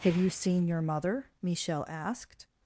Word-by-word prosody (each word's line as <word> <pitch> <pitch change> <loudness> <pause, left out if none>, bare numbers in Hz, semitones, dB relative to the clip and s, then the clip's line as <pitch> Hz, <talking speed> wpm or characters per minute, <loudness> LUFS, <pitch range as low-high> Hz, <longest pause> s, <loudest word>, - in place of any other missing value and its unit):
'Have 180 -2 +5
you 185 +1 +5
seen 180 -2 +2
your 170 -1 +1
mother?' 175 - 0 0.2
Michel 170 -3 0
asked. 160 +10 -7
175 Hz, 160 wpm, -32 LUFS, 160-185 Hz, 0.2 s, Have